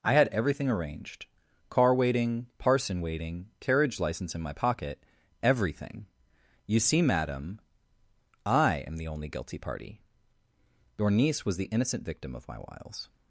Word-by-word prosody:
I 115 - +3
had 150 0 +8
everything 140 +5 0
arranged 80 -10 -5 0.4
car 125 0 +6
waiting, 120 -1 +1
parson 130 -8 +2
waiting, 80 +2 -6
carriage 135 -1 +2
license 90 -4 -3
in 85 - -6
my 75 -3 -6
pocket, 80 -4 -2 0.4
everything! 115 - 0 0.6
You 110 +2 +3
see 140 +9 +5
madam, 80 - -1 0.8
I - - +4
am 80 - -9
the 80 0 -7
only 75 -1 -8
guilty - - -9
party. - - -10 1.0
Your 105 - +2
niece 135 +9 +3
was 100 -4 -1
the 95 -1 -4
innocent 120 +2 -1
victim 65 - -9
of 65 - -14
my - - -11
wiles." - - -12
110 Hz, 145 wpm, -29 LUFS, 80-125 Hz, 1.0 s, had